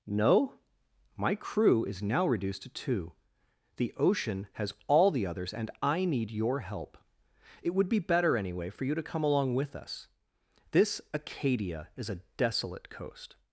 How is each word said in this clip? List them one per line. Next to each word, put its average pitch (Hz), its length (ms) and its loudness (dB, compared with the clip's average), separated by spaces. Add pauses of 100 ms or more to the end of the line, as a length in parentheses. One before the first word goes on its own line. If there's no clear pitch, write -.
"No, 120 500 4 (600)
my 104 200 0
crew 156 500 2
is 95 160 -6
now 127 260 0
reduced 95 360 -2
to 127 60 -14
two 92 440 -4 (680)
the 117 160 0
ocean 117 560 0
has 104 200 -4 (160)
all 170 200 6
the 135 160 0
others 90 280 -4
and 110 180 -4 (100)
I 156 220 0
need 120 300 0
your 113 260 0
help. 92 380 -8 (680)
It 170 80 0
would 185 160 2
be 214 120 2
better 170 380 2
anyway 90 320 -2
for - 140 -8
you 135 100 0
to 160 80 -2
come 156 220 -4
along 139 320 2
with 139 180 -2
us. - 360 -14 (640)
This 196 280 4 (120)
Acadia 104 800 -2
is 107 140 -8
a 92 120 -6 (160)
desolate 107 520 -2
coast." - 480 -14 (160)